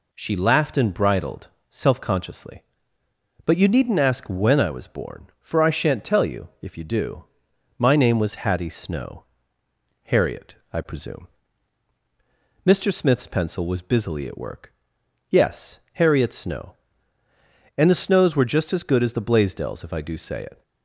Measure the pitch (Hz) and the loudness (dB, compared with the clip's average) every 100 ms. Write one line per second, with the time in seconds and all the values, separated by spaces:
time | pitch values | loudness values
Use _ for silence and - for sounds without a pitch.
0 | _ - - 95 98 135 147 143 113 87 | _ -14 -6 -2 2 2 2 0 -2 2
1 | 101 98 73 - - _ _ - 143 123 | 2 2 -2 -10 -20 _ _ 0 0 0
2 | - 92 - - - - _ _ _ _ | -2 -2 -4 -16 -18 -20 _ _ _ _
3 | _ _ _ _ - 170 196 240 247 185 | _ _ _ _ -2 2 4 4 2 2
4 | 135 123 - 92 107 143 90 64 - - | 2 0 -6 0 2 4 2 -4 -10 -12
5 | 50 - - _ _ 160 160 151 160 120 | -12 -14 -20 _ _ 2 2 2 0 -2
6 | - 208 98 58 - _ 87 - 80 110 | 0 0 0 -4 -14 _ -14 -12 -4 -4
7 | 65 50 - _ _ _ _ _ 120 151 | -4 -8 -18 _ _ _ _ _ 2 4
8 | 123 117 107 - 110 87 85 - - 80 | 4 2 0 -2 -2 -2 -4 -10 -8 -8
9 | 50 - _ _ _ _ _ _ _ _ | -8 -16 _ _ _ _ _ _ _ _
10 | _ 117 82 55 - - _ 85 - 76 | _ 0 0 -4 -14 -20 _ -8 -8 -12
11 | - - - _ _ _ _ _ _ _ | -10 -14 -18 _ _ _ _ _ _ _
12 | _ _ _ _ _ _ - 196 208 - | _ _ _ _ _ _ 2 2 2 0
13 | 143 123 - - 82 - 85 90 - 120 | 0 0 0 -2 -2 -4 -4 -4 0 0
14 | 101 76 65 - 55 - - _ _ _ | 0 -6 -6 -10 -12 -14 -20 _ _ _
15 | _ _ _ 185 107 - - - _ - | _ _ _ 2 2 -2 -16 -18 _ 0
16 | 165 143 117 - - 69 - _ _ _ | 2 4 0 -2 -8 -8 -10 _ _ _
17 | _ _ _ _ _ _ _ - 165 180 | _ _ _ _ _ _ _ 2 4 4
18 | - 190 185 147 120 151 156 175 - 127 | 4 4 4 4 2 2 0 -6 2 2
19 | 120 117 104 117 101 - 65 50 - 80 | 2 -2 2 4 4 0 -6 -6 -8 -8
20 | 78 80 - 62 50 - _ _ | -6 -8 -8 -10 -10 -16 _ _